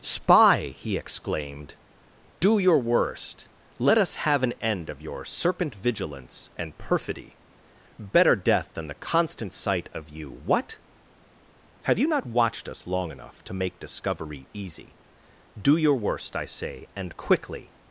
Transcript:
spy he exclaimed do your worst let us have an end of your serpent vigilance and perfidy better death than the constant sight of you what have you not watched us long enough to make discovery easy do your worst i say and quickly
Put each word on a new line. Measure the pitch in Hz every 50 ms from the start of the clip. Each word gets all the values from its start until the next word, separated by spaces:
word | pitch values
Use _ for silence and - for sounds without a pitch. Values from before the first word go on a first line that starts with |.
spy | - - - - - - 180 208 226 202 160 107 80 71 - -
he | - 113 101
exclaimed | 82 - - - - - 110 85 78 73 71 71 73 76 - - - - _ _ - _ _ _ - - - _ _
do | - 202 226
your | 208 185 185 170 139
worst | 117 117 120 113 92 69 65 - - - - - - - _ _ _ - _
let | - 123 139 220 226
us | 190 - -
have | - - 156 147 131
an | 131 123 -
end | - 104 113 107 92 80 78
of | 78 69
your | 78 76 71 69 67
serpent | - - - - 175 185 - 180 143 -
vigilance | 98 98 123 117 104 95 78 71 67 64 - - - - - _
and | - 85 80 -
perfidy | - - - - 165 - - - - 120 - - _ _ _ _ _ _ _ _ _ _ - - -
better | 107 98 - 170 180 160 131
death | 101 90 117 107 92 80 - -
than | - 80
the | 76 69
constant | - - - - 165 170 156 - - 117 95 -
sight | - - 107 98 90 85 -
of | - 82 76 76
you | 76 78 76 69
what | 62 64 73 92 147 233 262 - - - _ _ - _ _ _ _ _ _ _ _ _ _ _ _ _ _ - _ _ -
have | - 127 170
you | 262
not | 320 320 277 -
watched | 127 113 120 117 113 - - -
us | - 65 - -
long | 87 92 92 92 82
enough | 71 64 58 58 - - -
to | - 101
make | 95 92 92 - -
discovery | 76 73 - - - 101 92 82 85 76 76 69 - _ -
easy | 104 98 90 - - 57 - - - - _ - _ - - - - - _ _
do | 107 98 139 151
your | 170 156 151 143
worst | 123 104 98 82 73 - - -
i | 80 76
say | 76 - - - 76 69 65 69 - -
and | 98 92 87 -
quickly | - - - 185 - - - 82 64 55 - - - _ -